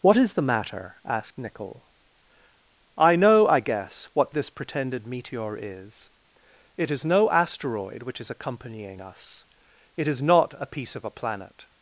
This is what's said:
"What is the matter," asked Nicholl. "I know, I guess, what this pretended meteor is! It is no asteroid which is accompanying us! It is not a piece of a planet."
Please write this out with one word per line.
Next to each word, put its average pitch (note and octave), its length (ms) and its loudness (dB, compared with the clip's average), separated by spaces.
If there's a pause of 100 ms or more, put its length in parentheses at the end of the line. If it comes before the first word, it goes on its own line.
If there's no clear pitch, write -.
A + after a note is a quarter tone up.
"What G3+ 160 8
is B3 160 2
the - 100 0
matter," G#2 600 -4
asked A#2 360 -6
Nicholl. A2+ 440 -12 (1160)
"I E3+ 180 8
know, G#3+ 320 6
I C#3 120 4
guess, G#2 520 -4
what - 220 2
this D3 160 -4
pretended B2+ 580 -6
meteor A#2 500 -8
is! G2+ 520 -14 (640)
It D#3+ 160 -2
is C#3+ 140 -4
no G3 240 4
asteroid A#2+ 720 -2
which A#2+ 180 -10
is A#2 100 -12
accompanying A2 720 -10
us! - 460 -18 (500)
It D3+ 120 -2
is C3+ 140 -2
not E3 380 4
a C#3 60 -6
piece - 300 -10
of G2+ 80 -10
a A2 60 -8
planet." - 580 -10 (140)